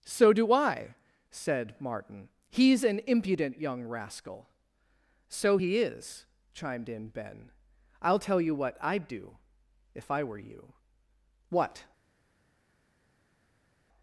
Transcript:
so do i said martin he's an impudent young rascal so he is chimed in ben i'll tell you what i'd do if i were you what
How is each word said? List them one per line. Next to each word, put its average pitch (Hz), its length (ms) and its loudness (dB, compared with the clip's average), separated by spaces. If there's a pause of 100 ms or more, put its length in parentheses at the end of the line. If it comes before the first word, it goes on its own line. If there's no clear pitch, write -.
so 214 300 6
do 220 180 4
i 156 440 0 (340)
said 120 500 -4
martin 101 500 -8 (200)
he's 262 340 4
an 208 220 0
impudent 185 540 0
young 131 240 -6
rascal 107 680 -12 (800)
so 202 280 2
he 190 260 2
is 120 440 -6 (280)
chimed 123 360 -8
in 110 200 -10
ben 107 420 -14 (500)
i'll 190 200 2
tell 190 200 2
you 160 140 2
what 135 260 -2
i'd 170 280 -2
do 101 300 -12 (560)
if - 140 -14
i 143 140 0
were 110 160 -8
you 107 360 -18 (760)
what - 380 -2 (2250)